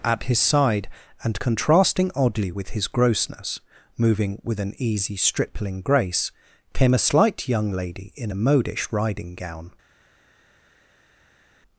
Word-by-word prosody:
At 115 -1 0
his 120 -2 +2
side, 120 -10 +3 0.3
and 110 -4 -3
contrasting 170 - +3
oddly 110 -8 0
with 95 +2 -8
his 105 -4 -2
grossness, 120 -3 0 0.4
moving 110 -3 0
with 115 -3 -4
an 100 +1 -5
easy 105 -5 -2
stripling 95 0 0
grace, 110 -8 +1 0.4
came 130 -1 +4
a 125 - +3
slight 190 0 +3
young 105 -4 0
lady 95 +1 -7
in 120 -7 -7
a 100 - -6
modish 130 +4 +1
riding 105 -5 -3
gown. 85 -1 -11
110 Hz, 125 wpm, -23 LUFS, 95-125 Hz, 0.4 s, came